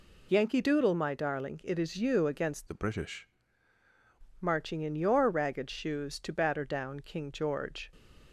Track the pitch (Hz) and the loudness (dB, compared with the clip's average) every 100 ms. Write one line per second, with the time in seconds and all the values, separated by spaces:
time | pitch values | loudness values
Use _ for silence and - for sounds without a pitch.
0 | - - - 190 220 262 277 294 240 175 | -20 -20 2 4 4 2 4 4 4 4
1 | 147 139 147 139 139 156 - 175 165 185 | 0 0 -2 -2 -4 -6 -2 0 0 0
2 | 247 240 147 147 160 147 - 82 104 110 | 2 4 2 2 -2 -2 -10 -4 -2 -2
3 | - - - _ _ _ _ _ _ _ | -6 -10 -14 _ _ _ _ _ _ _
4 | _ _ - - 180 160 - 160 156 151 | _ _ -20 -4 0 0 0 -4 -2 0
5 | 180 262 262 165 147 135 131 - 160 147 | 4 4 4 4 0 -2 -6 -6 -4 -4
6 | 143 - - 160 160 147 139 139 131 143 | -4 -8 -6 0 2 0 -2 -4 -4 -8
7 | - 170 143 - 151 139 - - - - | -8 -8 -8 -4 -2 -2 -4 -8 -14 -18
8 | - - - | -20 -20 -20